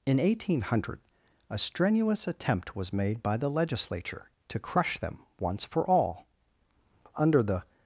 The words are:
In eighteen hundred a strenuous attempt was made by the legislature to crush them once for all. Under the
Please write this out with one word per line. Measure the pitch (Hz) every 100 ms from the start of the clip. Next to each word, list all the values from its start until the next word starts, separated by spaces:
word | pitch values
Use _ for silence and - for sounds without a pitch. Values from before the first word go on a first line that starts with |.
In | - 135
eighteen | 170 226 - 151
hundred | 104 113 - - _ _ _ _ _
a | 107
strenuous | - - 185 220 220 214 -
attempt | - - 101 -
was | 101 92
made | 98 98 113
by | 107 110
the | 139
legislature | 147 165 123 - 90 - - - _ -
to | -
crush | - 180 175 -
them | 82 - _ _
once | 90 98
for | - 160 -
all. | 185 92 - - _ _ _ _ _ _ _ -
Under | - 156 147
the | 107 92 - _